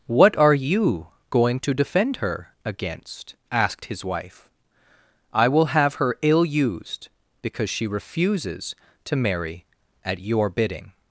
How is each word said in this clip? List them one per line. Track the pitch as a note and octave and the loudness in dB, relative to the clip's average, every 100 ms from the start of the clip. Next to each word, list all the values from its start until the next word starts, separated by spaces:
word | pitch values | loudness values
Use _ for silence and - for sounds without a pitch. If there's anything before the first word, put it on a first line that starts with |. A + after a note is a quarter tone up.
| - | -2
"What | A#2+ G3+ - | 6 6 8
are | D3+ | 4
you | C#3+ C3+ G3+ G3 F2 D#2 _ _ | 4 0 0 0 0 -6 _ _
going | A#2+ A#2+ B2+ | 2 2 0
to | - | -2
defend | C3 C#3+ F3+ A#3+ C4 | -2 0 0 0 -2
her | G2 E2+ F2 _ | -4 -4 -10 _
against?" | - G2+ F2+ D#2+ - - - - _ | -10 -6 -8 -8 -14 -18 -18 -20 _
asked | A#2+ G2+ - - | 0 0 -2 -10
his | F#2+ | -8
wife. | F#2 F2 F#2 - _ _ _ _ _ _ _ _ _ | -4 -6 -8 -20 _ _ _ _ _ _ _ _ _
"I | A2+ A#2+ | 0 4
will | D3 D#3 | 4 2
have | D3+ C#3+ | 2 2
her | - C3 - | 0 -4 0
ill | D3+ D#3+ | 2 2
used | E3+ D3 C3 F2 - - - _ _ _ | 2 0 0 -2 -10 -14 -16 _ _ _
because | A2+ - G#2 | -10 -4 -4
she | - A2 | -4 -4
refuses | G2+ - - F#3 G3+ G#2 E2 - - _ _ | -4 -6 -2 -2 -2 -4 -8 -12 -16 _ _
to | - C#3 | -4 -2
marry | A#2 F2 E2 E2+ _ _ _ _ | 0 -2 -4 -8 _ _ _ _
at | F#2+ F#2+ | -6 -6
your | G2 A2+ G#2 | -2 0 0
bidding." | F2+ A2 E2 F#2 _ _ | 0 -2 -4 -12 _ _